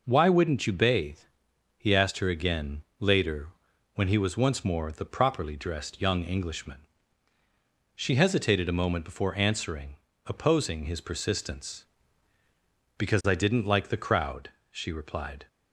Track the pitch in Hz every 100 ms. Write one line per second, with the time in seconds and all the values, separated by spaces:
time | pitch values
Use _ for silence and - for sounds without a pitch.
0 | - 135 175 175 160 139 - 87 113 120
1 | 73 73 _ _ _ _ _ _ 107 98
2 | 98 - 92 85 90 80 73 73 - _
3 | 101 98 85 73 78 _ _ _ _ -
4 | 95 107 95 110 131 123 98 82 78 78
5 | - - 131 - 76 76 90 78 - -
6 | 95 90 85 95 85 78 - 69 _ _
7 | _ _ _ _ _ _ _ _ _ -
8 | - 131 190 190 - 95 90 87 90 87
9 | 82 - 98 92 101 107 - 78 71 69
10 | _ _ - 107 147 165 - 80 76 85
11 | - 87 - 101 - 69 - - _ _
12 | _ _ _ _ _ _ _ _ _ _
13 | 107 104 101 92 104 120 101 101 - 104
14 | - 98 71 67 - _ _ - - 80
15 | 76 82 76 71 - _ _